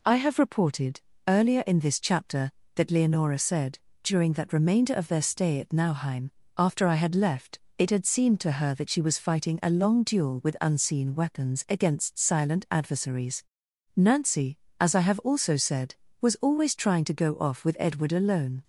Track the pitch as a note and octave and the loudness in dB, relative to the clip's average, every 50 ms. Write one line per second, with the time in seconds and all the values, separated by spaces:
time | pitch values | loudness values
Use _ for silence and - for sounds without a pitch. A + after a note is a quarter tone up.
0 | _ G#3 A#3 B3+ C4 D4+ - - C#4 - - - F#3 D3 - - C3+ C3 C3+ - | _ 2 2 2 2 0 2 2 0 0 2 0 0 0 0 -2 -6 -6 -6 -10
1 | _ - - - _ - F#3+ G3+ A3+ A#3+ B3+ B3+ - - F3+ E3 D3 D3 C#3 - | _ -20 -20 -6 _ 2 2 4 4 2 2 0 0 2 0 2 2 0 -2 -2
2 | - - F#3+ D#3+ - _ - C#3 C3+ C#3 _ - - _ _ - E3 E3 E3+ E3 | -2 0 -2 -2 -2 _ -4 -4 -4 -4 _ -12 -20 _ _ -2 0 2 2 2
3 | D#3+ D#3 D#3+ D#3+ D#3 D3+ C#3+ C#3 - - F3+ D#3+ C#3 C3 C3+ - _ - - _ | 4 4 2 2 2 0 0 -2 -2 -2 -2 -2 -2 -4 -6 -12 _ -20 -20 _
4 | - - G3 F3+ E3+ E3 D#3 D#3 - - - D#3 D#3 F3+ G3 A#3 B3 B3 C4 - | -6 -2 0 2 2 2 0 -2 -2 0 2 2 4 4 4 4 2 2 0 -4
5 | E3+ - F3 D#3 D3 - - - F#3 E3+ D3 C#3 - _ D#3+ D#3+ E3 E3+ D3+ C#3 | -2 -2 -2 -2 -2 -2 -2 0 0 0 0 -2 -2 _ 0 0 0 0 0 -2
6 | C#3 C#3 B2+ B2+ B2+ C#3 _ - - - _ - F3 F#3 - - G3+ F3 E3 D#3 | -4 -4 -4 -4 -8 -10 _ -18 -20 -12 _ 0 0 0 2 2 2 2 2 2
7 | F3 E3+ E3+ F#3+ G#3 F#3 C#3 C3 - - - - - - _ - G3+ F3+ G#3+ G3+ | 0 0 2 2 2 2 0 -2 -6 -14 -20 -20 -20 -20 _ -2 0 2 2 0
8 | F#3 - - B3+ B3+ B3 A3 F#3 - E3 C#3 C#3 D3+ C#3+ C3+ - D3+ - - F3 | 0 -2 0 2 4 2 2 2 2 -2 0 0 0 -2 -2 -4 -4 -4 -2 0
9 | D3+ D#3+ D3 - - F3+ E3 D#3 - E3+ D#3+ D#3+ - F3 E3+ F3 G3 G#3 A3+ A#3+ | 0 0 -2 -2 -2 0 -2 0 0 -2 -4 -2 0 0 2 2 2 2 2 2
10 | A3+ - A3 G3 D#3 C3+ C3 B2+ - D3+ D#3 - - D#3 D3+ C#3+ - - D#3 C#3 | 2 2 0 0 0 0 -2 -2 -2 -2 -2 0 0 0 0 0 0 -2 -2 -2
11 | C3+ C3+ C3+ D#3+ E3 E3 - - C3+ C3 C3 C3+ - - G3 F#3 G#3 E3+ D3 - | -2 -2 -2 -2 -4 -4 -4 -4 -4 -4 -4 -4 -4 -4 -2 0 2 0 0 0
12 | - - _ - - - F3+ D#3 D3 D3 D#3+ F3+ - _ - D#3+ C#3 - D3 C3 | -4 -8 _ -4 -2 0 0 0 0 0 0 -2 -2 _ -2 -2 -2 -2 -6 -4
13 | - C#3 B2+ B2+ B2+ B2 - - _ _ _ _ _ _ _ _ _ _ _ F#3+ | -4 -4 -4 -4 -4 -6 -8 -10 _ _ _ _ _ _ _ _ _ _ _ 2
14 | F3+ G#3+ C4 D4 C#4+ - - D3+ C#3 C3 C#3+ _ - - _ _ F3 F3 - F#3+ | 4 4 4 2 0 -2 -2 -2 -2 -4 -6 _ -20 -20 _ _ 0 2 2 2
15 | E3+ F#3+ G#3 G3 - B3 C#4+ C#4+ - - D#3 C3+ - - D3+ C3 C3 C3+ - _ | 2 2 0 0 -2 -2 -2 0 0 -2 0 0 0 -2 -2 -4 -4 -6 -10 _
16 | - - - _ - A#3+ G#3+ - - C#4 D4 D4+ D#4 D4 - - - G#3 F3+ E3 | -20 -20 -8 _ -2 -2 0 0 0 0 2 2 0 -2 -2 -2 0 0 2 2
17 | D#3 - D3+ - E3+ D#3 D3+ - D#3 C#3+ C3 - - E3 D#3+ - - E3+ C#3+ C#3+ | 0 -2 -2 -2 -2 -2 0 -2 -2 -4 -4 -2 -2 -4 -2 0 -2 -4 -2 -2
18 | D3+ D3+ E3+ F3+ G3 G3+ G3+ E3+ C#3 B2+ B2+ C3 - | -2 -2 0 0 0 0 0 0 -2 -4 -6 -8 -8